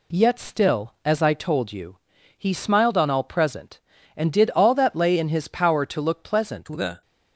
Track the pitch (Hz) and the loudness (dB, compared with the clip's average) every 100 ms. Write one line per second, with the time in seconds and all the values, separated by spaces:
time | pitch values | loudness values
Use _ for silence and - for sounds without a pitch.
0 | _ 175 226 240 - - 196 113 113 _ | _ 2 2 0 -10 0 0 0 -6 _
1 | 151 156 151 151 - 147 110 101 87 98 | -2 0 0 0 -2 -2 -2 -8 -12 -16
2 | _ _ _ _ 196 185 - 208 233 185 | _ _ _ _ -4 -4 0 2 2 2
3 | 151 135 - - 151 - 73 - _ _ | 0 0 -2 0 -2 -2 -16 -20 _ _
4 | _ - 165 196 214 - 214 262 262 160 | _ -4 -2 2 2 4 4 4 0 2
5 | 175 180 160 160 - - 175 151 139 - | 0 2 0 -4 -4 -2 0 2 -2 -2
6 | 151 165 - 214 214 92 - - 92 175 | -4 -4 -2 -4 -2 -10 -10 -8 -8 -8
7 | _ _ _ | _ _ _